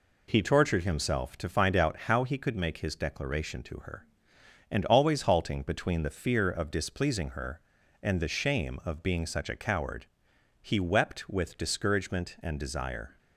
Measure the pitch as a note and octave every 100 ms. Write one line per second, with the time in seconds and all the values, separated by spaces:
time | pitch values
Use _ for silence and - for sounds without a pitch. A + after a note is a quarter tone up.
0 | _ _ - C#3+ - C#3+ D3 G2 F2+ D2+
1 | - C#2+ B1 - F2 - F#2+ F#2 D#2+ -
2 | - A#2 B2+ C#3 - A2 E2 - D#2 -
3 | D2+ - C#2 D2 D2+ C2 - - - -
4 | - _ _ _ - - _ G#2+ E2+ A#2+
5 | D3+ D3 - F2 - C#2 C#2 E2 - E2
6 | D2 - C3 A#2 F#2+ - D#2 E2 - -
7 | C#3+ A2 C#2+ B1+ B1+ C2+ _ _ _ _
8 | G#2+ F#2 E2 - C#3+ C#3 C2+ B1+ F2 D#2
9 | F#2+ F2 D#2+ - - - - F#2+ C2 A1
10 | - _ _ _ _ _ - G#2 F2 G#2
11 | D3 - - F#2+ E2 - E2 - G2+ G2+
12 | F#2 F#2 E2+ - D#2+ D2 C#2+ C#2+ B1+ A#1
13 | A1 _ _